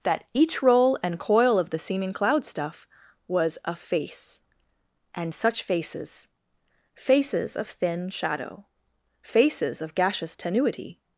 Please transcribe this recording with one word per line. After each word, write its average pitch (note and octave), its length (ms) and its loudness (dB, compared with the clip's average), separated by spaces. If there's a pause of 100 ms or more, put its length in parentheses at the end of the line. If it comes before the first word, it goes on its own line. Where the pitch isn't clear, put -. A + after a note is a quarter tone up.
that E3 200 -2 (100)
each D#4 300 2
roll B3+ 400 6
and E3+ 160 -2
coil A3+ 400 4
of E3 100 -2
the D#3+ 100 -4
seeming F#3+ 340 -4
cloud A#3+ 320 0
stuff - 420 -8 (400)
was E3 380 0
a E3+ 100 -4
face. - 680 -6 (720)
And E3+ 220 -6
such - 300 0
faces! - 680 -4 (680)
Faces - 640 2
of - 100 -6
thin F3+ 420 -4
shadow, E3 580 -6 (560)
faces A3 580 2
of D#3 140 -8
gaseous F#3 400 0
tenuity. G3 640 -2 (180)